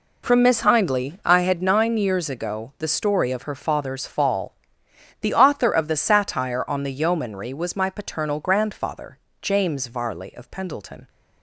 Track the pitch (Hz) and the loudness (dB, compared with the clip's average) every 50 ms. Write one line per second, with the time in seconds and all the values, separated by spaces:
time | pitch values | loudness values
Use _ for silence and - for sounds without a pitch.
0 | _ _ _ _ - - 247 247 247 247 247 - - - 240 226 202 147 131 127 | _ _ _ _ 0 2 4 6 6 4 4 4 2 4 4 4 2 2 0 -2
1 | 127 139 170 - _ - 180 180 180 185 185 170 180 185 196 214 226 226 233 220 | -2 -4 -8 -4 _ 4 4 4 6 2 0 2 2 2 2 2 2 2 2 0
2 | 202 190 185 185 165 147 131 117 113 107 104 110 110 127 _ _ - 151 - - | 2 2 0 0 -2 -4 -6 -4 -4 -4 -4 -6 -8 -12 _ _ -4 -4 -4 -2
3 | - 208 202 190 135 123 127 123 - - 139 - - - 151 147 135 135 131 131 | 0 2 2 2 2 0 -2 -4 -4 -6 -8 -4 0 0 0 0 0 -2 -6 -6
4 | - - - - 143 135 113 98 95 - _ _ _ _ _ _ _ _ _ _ | -8 -6 0 0 2 2 2 0 -4 -8 _ _ _ _ _ _ _ _ _ _
5 | - - _ _ - 214 - 165 240 277 285 - 262 208 - - 156 151 156 - | -20 -20 _ _ -2 0 4 6 6 6 6 2 0 2 2 2 0 0 -4 -2
6 | - - 214 208 196 - - 135 131 127 123 127 - - - 139 143 139 135 131 | 2 2 2 2 2 0 -4 -4 -2 -2 -2 -2 -2 -2 -2 -2 -2 -4 -2 -2
7 | 151 170 180 165 131 113 104 95 101 123 135 147 170 175 - 196 190 190 - - | 0 0 0 0 -2 -4 -6 -6 -6 -8 -4 -4 -6 -4 -2 -2 -4 -2 -4 -8
8 | - - - - 151 151 147 151 - - 190 208 220 214 - - - 80 - - | -10 -8 -6 -4 -2 -2 -2 -4 0 0 0 2 0 -2 -4 -6 -6 -6 -6 -8
9 | - - - _ _ _ _ _ - - 196 202 196 170 151 135 127 117 120 123 | -14 -14 -16 _ _ _ _ _ -4 0 0 2 2 0 -2 -4 -6 -6 -6 -4
10 | 120 117 92 82 92 95 - - 120 _ - - 190 180 151 107 - - - - | -4 -4 -4 -6 -10 -12 -12 -16 -16 _ -10 -10 -8 -8 -8 -10 -10 -12 -16 -16
11 | 131 _ _ _ _ _ _ _ | -16 _ _ _ _ _ _ _